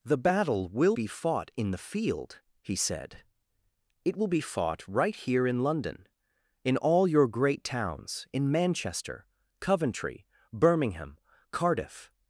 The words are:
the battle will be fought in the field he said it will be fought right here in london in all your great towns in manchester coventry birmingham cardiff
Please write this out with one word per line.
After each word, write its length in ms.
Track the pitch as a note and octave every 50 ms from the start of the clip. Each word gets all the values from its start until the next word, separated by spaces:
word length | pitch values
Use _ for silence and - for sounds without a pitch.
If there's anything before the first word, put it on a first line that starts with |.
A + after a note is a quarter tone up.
| _
the 140 | A2+ D3
battle 500 | C3 B2+ F3 F#3 G3+ G#3 D3+ A#2 G2 F#2 E2+
will 280 | F#2+ A#2 D#3+ G3 A3
be 120 | A#3 A2
fought 440 | G#2 - - - E3 D#3+ A#2 - - _
in 160 | - G#2+ G2
the 80 | F2+ -
field 640 | - - - G3+ A3+ D#3 - D2+ B1+ - - - _ _ _ _
he 120 | _ - G2
said 480 | - - - F2+ D2 C2 - - - _ _ _ _ _ _ _ _ _ _ _ _ _ _ _ _ _
it 120 | F3 -
will 100 | F3+ A3
be 140 | F#3+ F3 D#3
fought 460 | C#3+ - - G2+ F2 D#2+ D#2+ - - -
right 260 | F#2+ A#2+ D#3 G#3+ G#3+
here 320 | - - C3 B2 B2+ B2+
in 160 | B2+ B2 B2
london 460 | B2+ C#3+ D#3+ D#3 A2 D#2+ - - - _ _ _ _ _ _ _ _ _ _ _ _
in 120 | C3 C3 -
all 280 | - D3+ E3+ F3+ F#3+
your 200 | F#3 D3+ D3+ C#3
great 360 | A#2+ G#2 A2+ C3+ C#3 C#3+ -
towns 640 | _ - - A#2+ G#2+ F2+ D2+ - - - - - - _
in 180 | - C3 C#3+ C#3
manchester 760 | D3 E3 F3 F3+ E3 - - G2 F2+ - - - B1+ A#1+ - _ _ _ _ _ _ _
coventry 640 | - F3+ G3 E3+ D#3+ B2+ G2+ - - C#2+ B1 - _ _ _ _ _ _
birmingham 680 | - G#2+ D3 E3+ E3+ D#3+ C#3+ A2 F2 E2 D2+ D2 D2 _ _ _ _ _ _ _
cardiff 600 | - - E3+ F3 E3 - D2 - - - - _ _ _ _